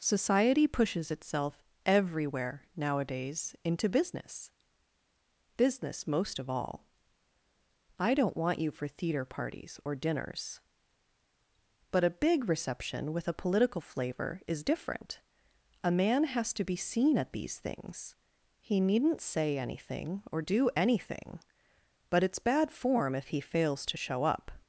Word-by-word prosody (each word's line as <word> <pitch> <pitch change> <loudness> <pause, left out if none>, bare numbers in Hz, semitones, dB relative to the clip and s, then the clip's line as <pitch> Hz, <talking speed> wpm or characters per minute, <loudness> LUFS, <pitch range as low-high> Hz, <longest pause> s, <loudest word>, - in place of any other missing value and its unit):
Society 215 +8 +5
pushes 185 - +1
itself 145 -1 -3 0.2
everywhere 150 -9 +2
nowadays 140 -1 -2
into 170 +5 +1
business 290 - -2 1.1
business 255 -4 +1
most 160 +2 0
of 135 0 -8
all. 130 -1 -4 1.1
I 240 - +4
don't 265 -8 +2
want 170 +1 +1
you 160 -1 0
for 145 - -6
theatre 145 -2 -3
parties 95 - -8
or 145 - -3
dinners. 150 +1 -4 1.3
But 180 -1 +4
a 175 0 +1
big 305 - +3
reception 155 -2 -2
with 170 +1 -4
a 170 - +1
political 195 +3 +2
flavor 130 +6 -5
is 160 -3 -3
different. 315 - -3 0.6
A 175 - +3
man 210 - +4
has 245 -5 0
to 215 -3 -1
be 185 -2 -3
seen 255 +10 +3
at - - -2
these - - -6
things; - - -9 0.5
he 205 -4 +1
needn't 225 +12 +4
say 155 -3 0
anything 165 +8 -6
or 160 - -1
do 210 - +3
anything, 235 -4 0 0.7
but 175 +1 +5
it's 185 0 +1
bad 295 +6 +3
form 250 - +1
if 135 0 -5
he 145 - -2
fails 145 0 0
to - - 0
show - - -2
up." - - 0
175 Hz, 135 wpm, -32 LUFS, 145-230 Hz, 1.3 s, Society